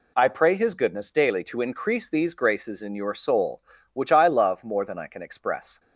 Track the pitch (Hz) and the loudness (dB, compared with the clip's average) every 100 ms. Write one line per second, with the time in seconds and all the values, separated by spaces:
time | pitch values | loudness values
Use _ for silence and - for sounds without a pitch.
0 | _ - 127 - 160 190 226 - 117 87 | _ 2 2 4 2 4 -2 0 -2 -2
1 | - 151 139 95 85 117 120 123 - 233 | -2 2 2 0 -4 -4 -6 -4 -2 -2
2 | - 156 170 - 120 104 - 95 104 101 | -2 -2 -2 0 0 0 -6 -10 -8 -6
3 | 101 101 - 117 82 60 _ - _ 127 | -6 -4 0 2 0 -4 _ -20 _ -8
4 | 131 156 170 131 98 92 113 101 98 87 | 4 6 6 4 2 0 -4 -4 -4 -8
5 | 76 - 85 - 107 76 - - _ | -12 -14 -14 -8 -6 -6 -8 -16 _